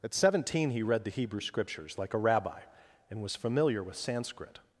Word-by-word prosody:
At - - -7
seventeen 165 -6 +4
he 115 -2 -2
read 110 0 +2
the 105 - -5
Hebrew 110 -5 -3
scriptures 75 -5 -4
like 95 - -5
a - - +3
Rabbi, 110 -2 +2 0.5
and 110 +3 -8
was 100 -1 -4
familiar 120 -3 +2
with 95 0 -11
Sanskrit. 120 -4 -5
115 Hz, 190 wpm, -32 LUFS, 105-130 Hz, 0.5 s, seventeen